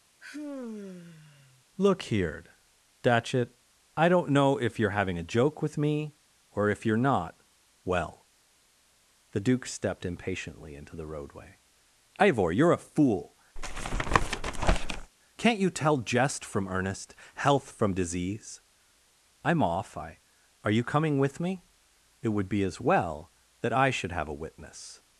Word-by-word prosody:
Look 195 -1 +4
here, 95 -9 -2 0.6
Datchet, 120 0 +2 0.4
I 160 +2 +7
don't 175 -4 +4
know 140 0 +5
if 115 -2 -2
you're 105 -2 +2
having 95 -3 -3
a 85 - -6
joke 120 - +1
with 155 -1 -3
me, 150 0 -1 0.4
or 105 0 +1
if 100 +2 -3
you're 110 +2 +3
not 125 -12 0 0.4
well" - - -3 1.0
The 110 - -2
duke 125 +4 +1
stepped - - -5
impatiently 85 -4 -8
into 75 +3 -17
the 80 -2 -11
roadway." 70 -3 -14 0.6
Ivor, - - +5
you're - - +6
a - - 0
fool! - - +1 2.0
Can't 230 +1 +4
you 190 -3 +2
tell 150 -2 +2
jest 125 +3 +1
from 100 -3 -3
earnest, 95 +1 -5 0.2
health 140 0 +2
from 105 -5 0
disease? 90 +3 -5 0.8
I'm - - +3
off - - -2
I - - -12 0.4
Are 105 - +1
you 115 +3 +3
coming 150 +2 +1
with 135 0 +1
me? 180 +1 -4 0.6
It 115 - -1
would 105 -3 -2
be 105 -2 0
as 90 -4 -4
well - - +1 0.3
that 120 0 -1
I 135 +2 +5
should 95 -7 -2
have 80 -3 -4
a 75 -2 -9
witness." 80 - -14
115 Hz, 135 wpm, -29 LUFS, 95-140 Hz, 2.0 s, I